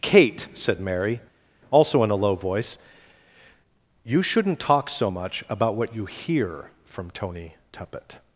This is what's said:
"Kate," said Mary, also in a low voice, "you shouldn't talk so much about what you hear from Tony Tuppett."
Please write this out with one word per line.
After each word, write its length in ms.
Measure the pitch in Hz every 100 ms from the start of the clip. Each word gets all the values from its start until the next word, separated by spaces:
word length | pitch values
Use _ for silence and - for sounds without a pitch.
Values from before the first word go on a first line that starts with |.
"Kate," 460 | - 202 127 - -
said 260 | - - 90
Mary, 420 | 95 90 101 117 - _ _ _ _
also 320 | 143 156 143
in 80 | 110
a 40 |
low 200 | 101 104
voice, 440 | 92 92 98 - - - - - _ _ _ - _ _ _ _ _
"you 200 | 110 147
shouldn't 360 | 185 226 202 160
talk 300 | - 143 -
so 220 | - 107
much 340 | 90 92 - -
about 260 | 104 113 107
what 180 | 117
you 120 | 110 98
hear 680 | - - 160 98 76 - _ _
from 240 | - 87
Tony 440 | - 98 87 85 - _
Tuppett." 500 | - 90 - - - _